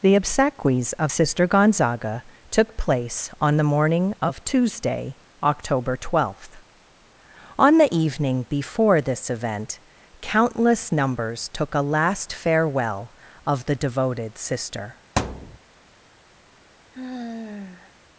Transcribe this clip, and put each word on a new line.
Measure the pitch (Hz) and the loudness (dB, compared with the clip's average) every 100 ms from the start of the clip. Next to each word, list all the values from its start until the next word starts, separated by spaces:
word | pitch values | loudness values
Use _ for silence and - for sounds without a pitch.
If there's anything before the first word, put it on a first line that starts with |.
The | 190 | 6
obsequies | 202 190 - 285 - 139 127 120 | 4 4 2 0 2 0 2 -2
of | - 151 | -2 -2
Sister | - 156 - 175 | 2 0 2 2
Gonzaga | 196 214 202 127 120 110 117 - - - | 6 4 4 0 0 -6 -8 -10 -20 -2
took | - - - | 0 2 0
place | - 127 120 - - - | 0 0 -2 -10 -12 -2
on | 147 151 | 2 2
the | |
morning | 151 147 156 165 190 214 | 2 2 2 2 0 -2
of | 151 131 | -4 -4
Tuesday, | - 262 240 - 127 120 123 - _ _ | -2 0 0 -2 -4 -4 -8 -12 _ _
October | 147 143 - 131 123 127 | -2 -2 -2 -2 0 -4
twelfth. | - 165 117 - - - - _ _ _ _ _ - - - - | 0 0 0 -6 -20 -20 -20 _ _ _ _ _ -20 -20 -14 2
On | 277 320 | 4 6
the | 294 | 4
evening | 165 160 139 143 127 120 | 2 0 0 -2 -2 -2
before | 143 139 - 220 170 | -6 -4 0 4 4
this | 135 123 - | 2 -6 -6
event | 117 113 104 110 - _ _ - - | -6 -4 -6 -8 -14 _ _ -20 -16
countless | - 208 233 - 233 233 - | -2 2 2 2 2 2 0
numbers | 156 135 120 113 117 - | 0 0 -2 -4 -6 -10
took | - 151 | -6 -2
a | 147 | -2
last | 143 151 165 196 - | 0 0 0 -2 -8
farewell | - 170 160 160 135 117 98 117 - - - - | -4 0 2 2 0 -2 -4 -10 -18 -20 -10 -4
of | 139 127 | -2 -2
the | 139 | -2
devoted | 139 127 131 123 113 - | -2 0 -2 -2 -8 -10
Sister. | - 127 - - 104 - _ - - - - - _ _ _ _ _ _ _ _ _ _ _ _ _ 254 254 254 233 226 220 208 190 180 - _ _ | -8 -6 -6 -12 -14 -18 _ -2 -2 -10 -16 -20 _ _ _ _ _ _ _ _ _ _ _ _ _ -16 -12 -10 -10 -12 -12 -12 -14 -18 -20 _ _